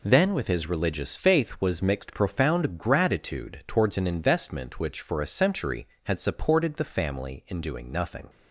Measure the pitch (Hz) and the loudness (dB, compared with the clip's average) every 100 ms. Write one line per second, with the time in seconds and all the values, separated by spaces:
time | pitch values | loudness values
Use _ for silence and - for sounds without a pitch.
0 | 104 131 190 185 110 87 78 85 82 78 | 6 6 6 0 0 0 0 0 0 0
1 | 69 - 190 180 117 - 95 85 95 101 | -4 2 4 4 2 -2 0 2 0 0
2 | - - 98 - 139 175 151 85 113 143 | -4 0 0 2 2 2 -2 -4 2 2
3 | 180 90 - 65 57 - - - 110 - | 2 0 -4 -6 -8 -14 -2 2 2 2
4 | 92 85 80 175 - 71 62 - 80 - | 0 0 0 0 -2 -6 -8 -6 -6 -6
5 | - 80 76 - 196 185 73 58 - _ | -6 -4 -2 0 0 0 -4 -4 -8 _
6 | - 95 - - - 160 160 147 156 - | -4 -2 -2 0 2 4 2 -4 -4 -2
7 | 78 67 65 67 - 90 76 60 60 78 | -2 -4 -8 -10 -8 -6 -4 -6 -6 -4
8 | 90 - - _ _ | -4 -8 -16 _ _